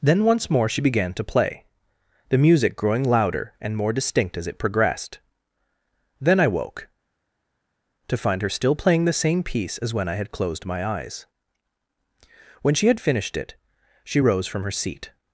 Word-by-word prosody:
Then 165 +9 +4
once 230 0 +3
more 120 -4 +3
she 130 +6 -2
began 110 -10 +1
to - - -5
play, - - -1 0.7
the 130 - +3
music 155 0 +5
growing 105 +5 0
louder 120 -5 +1
and 110 +1 -5
more 110 +1 -1
distinct 120 -7 0
as 85 0 -7
it - - -8
progressed. 110 +1 -1 1.0
Then 180 +7 +4
I 175 - +6
woke, - - -5 1.2
to - - 0
find 95 0 -1
her 100 - -1
still 130 +8 +1
playing 170 0 +3
the 170 - +2
same 165 +3 +1
piece 115 - -5
as 120 -1 -5
when 95 -6 -2
I 85 - -3
had 105 -1 -6
closed 90 -1 -5
my 90 0 -5
eyes. - - -6 1.4
When 145 +2 +3
she 210 +9 +3
had 240 -2 +4
finished 125 - -1
it, - - -8 0.5
she 145 - 0
rose 105 -9 +3
from 100 - -6
her 100 - -5
seat. 95 - -5
115 Hz, 175 wpm, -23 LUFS, 100-150 Hz, 1.4 s, I